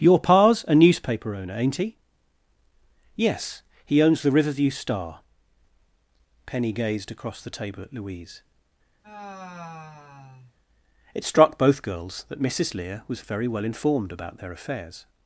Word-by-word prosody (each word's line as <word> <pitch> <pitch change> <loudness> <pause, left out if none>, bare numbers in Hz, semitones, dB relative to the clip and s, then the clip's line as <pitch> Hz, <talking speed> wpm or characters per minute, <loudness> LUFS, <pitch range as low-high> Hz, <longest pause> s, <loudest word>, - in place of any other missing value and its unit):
"Your 175 +2 +8
pa's 210 +7 +6
a 155 - +1
newspaper 140 -10 +5
owner, 95 -1 -10
ain't 130 +4 -1
he?" 210 +8 -4 1.2
"Yes, - - -2 0.2
he 145 +1 +4
owns 160 0 +4
the 140 - +3
Riverview 145 -1 +2
Star." 100 -11 -7 1.3
Penny 120 -3 -3
gazed 105 -2 -5
across - - -11
the - - -12
table 100 -2 -10
at 105 - -20
Louise. 95 -8 -12 2.7
It - - -7
struck 155 0 +6
both 140 +2 +4
girls 95 -5 -10
that 145 - -11
Missus 135 +3 -2
Lear 95 +3 -9
was 125 - -8
very 110 +3 -5
well 110 -3 -4
informed 115 - -2
about 85 - -12
their - - -12
affairs. - - -11
125 Hz, 135 wpm, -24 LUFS, 100-150 Hz, 2.7 s, Your